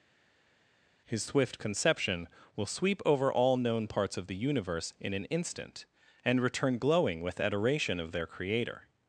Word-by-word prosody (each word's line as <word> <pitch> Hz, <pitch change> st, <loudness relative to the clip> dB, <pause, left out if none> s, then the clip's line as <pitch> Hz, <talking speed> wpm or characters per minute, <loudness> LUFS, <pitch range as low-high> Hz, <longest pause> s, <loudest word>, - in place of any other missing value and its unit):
his 110 Hz, -3 st, -3 dB
swift 130 Hz, +3 st, +1 dB
conception 105 Hz, -, +1 dB, 0.3 s
will 105 Hz, -, -3 dB
sweep 195 Hz, +2 st, 0 dB
over 135 Hz, -2 st, +4 dB
all 130 Hz, +1 st, +5 dB
known 115 Hz, -3 st, 0 dB
parts 105 Hz, -3 st, -2 dB
of 100 Hz, -4 st, -6 dB
the 95 Hz, -, -7 dB
universe 100 Hz, -, -2 dB
in 100 Hz, -, -4 dB
an 100 Hz, 0 st, -3 dB
instant, 165 Hz, +2 st, -5 dB, 0.4 s
and 125 Hz, +1 st, +4 dB
return 125 Hz, 0 st, +1 dB
glowing 135 Hz, -, +3 dB
with 90 Hz, +2 st, -5 dB
adoration 105 Hz, -, +1 dB
of 80 Hz, 0 st, -8 dB
their 85 Hz, -1 st, -3 dB
Creator. 110 Hz, +8 st, -3 dB
115 Hz, 150 wpm, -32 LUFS, 95-135 Hz, 0.4 s, all